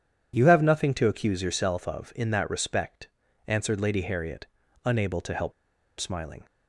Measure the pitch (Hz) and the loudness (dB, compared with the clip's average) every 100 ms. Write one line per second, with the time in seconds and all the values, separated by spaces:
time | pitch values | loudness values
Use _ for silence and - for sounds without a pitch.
0 | _ _ _ 117 143 170 151 156 147 131 | _ _ _ 4 8 8 6 4 2 2
1 | 113 - 110 92 92 - 98 90 - 76 | 2 2 -2 0 -2 -2 -2 -2 -6 -10
2 | - - 113 107 85 87 - 107 82 _ | -12 -6 -2 -2 -2 -4 -2 -4 -4 _
3 | - _ _ _ - 110 - 101 104 101 | -20 _ _ _ -4 -2 0 0 0 0
4 | 85 90 80 69 - _ _ _ 123 117 | -2 -4 -4 -10 -16 _ _ _ -2 0
5 | 98 87 - 90 82 _ _ _ _ - | 0 -4 -4 -4 -4 _ _ _ _ -12
6 | - 87 78 - - _ | -8 -8 -8 -14 -20 _